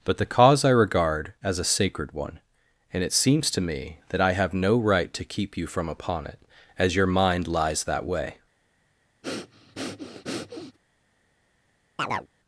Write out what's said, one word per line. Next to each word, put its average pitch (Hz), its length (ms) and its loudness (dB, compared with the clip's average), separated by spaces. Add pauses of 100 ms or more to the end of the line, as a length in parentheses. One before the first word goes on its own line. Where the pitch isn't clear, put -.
But - 140 -2
the 104 80 0
cause 135 400 6
I 135 40 6
regard 85 640 2 (100)
as 92 160 -2
a 87 40 -4
sacred 82 500 -2
one, 71 260 -8 (520)
and 92 120 -2
it - 100 -4
seems 143 380 2
to 107 100 -2
me 78 360 -6 (120)
that 90 120 0
I 92 120 4
have 92 200 0
no 98 240 2
right 101 360 2
to - 100 -8
keep - 340 -6
you 85 100 -4
from 82 220 -4
upon 78 380 -6
it, - 120 -14 (400)
as 92 180 2
your 95 100 4
mind 90 400 2
lies 78 380 -2
that - 220 -4
way." 87 340 -6 (4000)